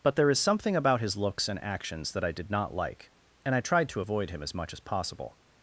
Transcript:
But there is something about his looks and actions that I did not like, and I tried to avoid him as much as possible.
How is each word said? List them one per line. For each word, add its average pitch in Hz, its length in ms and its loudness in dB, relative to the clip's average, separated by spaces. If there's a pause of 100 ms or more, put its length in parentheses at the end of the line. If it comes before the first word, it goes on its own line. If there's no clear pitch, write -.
But 143 120 4
there 147 140 6
is 139 100 4
something 208 360 2
about 135 260 4
his 101 140 -2
looks 101 320 0
and 101 160 -4
actions 82 500 -6
that 92 100 0
I 87 80 0
did 87 180 -8
not 104 240 0
like, 78 380 -6 (340)
and 135 80 2
I 123 80 2
tried 170 280 2
to 104 120 -4
avoid 101 320 -2
him 78 120 -8
as 71 120 -8
much 85 180 -6
as 76 80 -14
possible. 85 540 -6 (280)